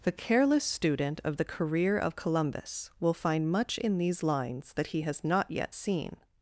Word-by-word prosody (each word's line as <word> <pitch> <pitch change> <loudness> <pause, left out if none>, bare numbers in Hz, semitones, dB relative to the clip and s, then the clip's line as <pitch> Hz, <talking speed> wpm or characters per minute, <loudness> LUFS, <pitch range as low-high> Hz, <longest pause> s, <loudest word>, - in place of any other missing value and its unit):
The 180 - +2
careless 275 - +4
student 150 - 0
of 155 -2 -2
the 160 - +1
career 170 +6 +1
of 165 - -1
Columbus 160 -5 -2
will 170 0 +4
find 160 -1 0
much 230 +6 +1
in 210 -5 0
these 175 0 -1
lines 135 -3 -2
that 150 0 -2
he 160 - -2
has 150 -1 -4
not 185 +5 +2
yet - - -4
seen. 185 -8 -3
165 Hz, 185 wpm, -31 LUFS, 155-185 Hz, -, careless